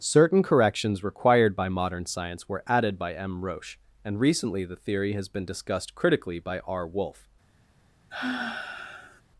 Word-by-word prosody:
Certain 165 Hz, +6 st, +7 dB
corrections 105 Hz, -, +3 dB
required 110 Hz, 0 st, +5 dB
by 95 Hz, 0 st, -2 dB
modern 90 Hz, -1 st, -3 dB
science 85 Hz, 0 st, -6 dB
were 95 Hz, -2 st, -5 dB
added 115 Hz, -5 st, +2 dB
by 85 Hz, -1 st, -5 dB
M. 95 Hz, -1 st, -7 dB
Roche, 95 Hz, -, -8 dB, 0.3 s
and 105 Hz, 0 st, -5 dB
recently 125 Hz, -, +2 dB
the 90 Hz, 0 st, -11 dB
theory 100 Hz, +1 st, -2 dB
has 100 Hz, -1 st, -6 dB
been 100 Hz, -1 st, -6 dB
discussed 95 Hz, +2 st, -5 dB
critically 85 Hz, -2 st, +1 dB
by 90 Hz, +2 st, -6 dB
R. 90 Hz, -2 st, -5 dB
Wolf. 90 Hz, -8 st, -7 dB
95 Hz, 140 wpm, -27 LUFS, 90-105 Hz, 0.3 s, Certain